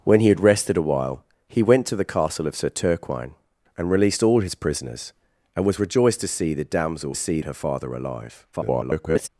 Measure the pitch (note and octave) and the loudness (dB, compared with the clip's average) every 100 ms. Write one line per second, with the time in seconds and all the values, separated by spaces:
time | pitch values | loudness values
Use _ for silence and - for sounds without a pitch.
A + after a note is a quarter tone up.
0 | - G#2+ A2 F2+ G2+ G#2 - F#2 D2+ C#2 | 6 6 6 6 6 4 0 -2 0 -2
1 | C2 C2 _ _ _ - G#2+ B2+ A#2 G#2 | -2 -8 _ _ _ 0 4 4 4 -4
2 | F#2+ F2+ D#2 - D#2 - D2 - F#2 E2+ | -2 -2 -2 -2 -6 -4 -6 -2 0 0
3 | - B1+ B1 - _ _ _ - F2 F#2+ | -4 -8 -8 -16 _ _ _ -6 0 2
4 | G2+ - A2+ A#2 F#2 - E2 C#2+ B1 A#1 | 2 4 4 4 0 -4 -4 -4 -8 -12
5 | - _ _ _ _ - G2 F#2+ G2+ B2+ | -16 _ _ _ _ -2 -2 0 0 4
6 | B2 - F#2+ - E2+ D2 D2 F2 D#2+ D#2 | 2 2 -6 -2 -2 -2 -2 -2 -2 -4
7 | C#2+ C2+ - D#2+ D2+ C#2 D2+ C2+ C2 B1 | -8 -6 -2 -2 -4 -6 -4 -4 -6 -8
8 | C2 A#1 A1+ - _ - - B1+ B1 D#2 | -8 -10 -12 -20 _ -6 -2 -2 -2 -4
9 | - D#2+ - | 0 -2 -2